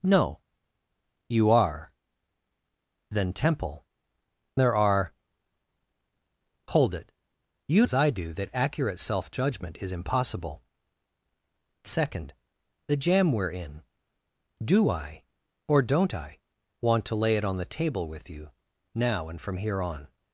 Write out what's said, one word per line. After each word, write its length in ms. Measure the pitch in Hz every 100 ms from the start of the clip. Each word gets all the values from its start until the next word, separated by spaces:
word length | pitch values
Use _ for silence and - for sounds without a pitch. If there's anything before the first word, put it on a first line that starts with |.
"No. 360 | 185 190 82 71 _ _ _ _ _ _ _ _ _
You 240 | 113 107
are. 420 | 117 90 76 - _ _ _ _ _ _ _ _ _ _ _ _
Then 220 | 104 92
Temple. 520 | - 156 156 78 73 _ _ _ _ _ _ _ -
There 180 | 127
are..." 380 | 107 104 98 95 _ _ _ _ _ _ _ _ _ _ _ _ _ _ _ -
"Hold 260 | 160 117
it. 180 | 85 - _ _ _ _ _ -
You 200 | 180
as 100 | 247
I 200 | 131 151
do 200 | 101 82
that 160 | 80 98
accurate 460 | 127 139 - 120 92
self 320 | - 101 -
judgment 460 | - 135 131 85 85
is 120 | 95
impossible. 680 | 90 90 127 127 - 76 69 _ _ _ _ _ _ _ _ _ _ _ _
Second, 520 | - - 147 85 71 - _ _ _ _ -
the 100 | 147
jam 360 | 165 190 180
we're 180 | 113 90
in. 320 | 90 78 73 _ _ _ _ _ _ _ _
Do 260 | 113 202 175
I, 340 | 85 73 - _ _ _ _ -
or 160 | 147
don't 320 | 120 147 190
I, 240 | 85 71 - _ _ _ _
want 240 | 117 113 -
to 100 | 107
lay 200 | 113 107
it 80 |
on 120 | 101 95
the 100 | 87
table 420 | - 160 107 82
with 220 | 78 -
you, 200 | 76 76 _ _ _ _
now 340 | 113 120 98 80
and 120 | 82
from 160 | - 90
here 240 | 107 95
on? 240 | 90 76 71 _ _